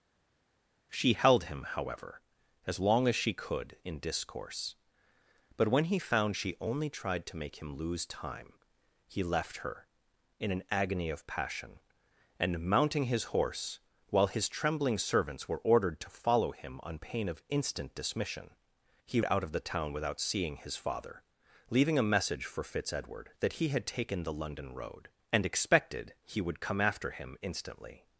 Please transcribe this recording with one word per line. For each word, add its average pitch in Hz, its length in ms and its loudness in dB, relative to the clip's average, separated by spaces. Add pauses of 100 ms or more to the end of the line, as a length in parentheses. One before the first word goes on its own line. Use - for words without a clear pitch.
(880)
She - 220 4
held 117 340 6
him, 73 200 -6
however, - 580 -6 (440)
as 90 140 -2
long 113 280 6
as 117 80 4
she - 180 0
could, 65 500 -4
in 80 160 -6
discourse. - 760 -6 (840)
But 110 100 6
when 139 180 4
he 185 120 0
found 107 380 2
she - 240 -4
only 131 280 -2
tried 90 400 -4
to - 80 -10
make 73 200 -6
him 73 200 -8
lose 85 300 -2
time, - 480 -10 (520)
he - 160 -4
left 85 360 0
her, - 280 -8 (540)
in 104 100 0
an 92 200 -2
agony 95 400 0
of 73 160 -6
passion, - 540 -6 (600)
and 85 260 0
mounting 139 380 4
his 120 200 0
horse, - 560 -2 (280)
while 98 200 6
his - 200 -2
trembling 147 500 0
servants 78 500 0
were 82 120 -2
ordered 98 400 6
to - 100 -12
follow 110 420 2
him 65 300 -12
on 80 160 -6
pain 110 300 -4
of 85 220 -6
instant 139 440 -2
dismission, - 580 -6 (520)
he - 220 2
out 95 180 2
of 80 100 -6
the 82 60 0
town 76 340 -2
without 73 280 -4
seeing 82 360 -2
his - 200 -10
father, - 460 -6 (480)
leaving 143 260 4
a 107 140 4
message 92 340 2
for - 180 -6
Fitz - 300 -4
Edward 57 460 -8
that - 140 2
he 160 160 0
had 131 180 0
taken 98 360 -2
the 80 100 -2
London 73 420 -6
road, - 340 -10 (220)
and 107 140 4
expected - 680 2 (100)
he - 180 -4
would 85 200 -2
come 101 200 0
after - 300 2
him - 300 -12
instantly. - 640 -10 (140)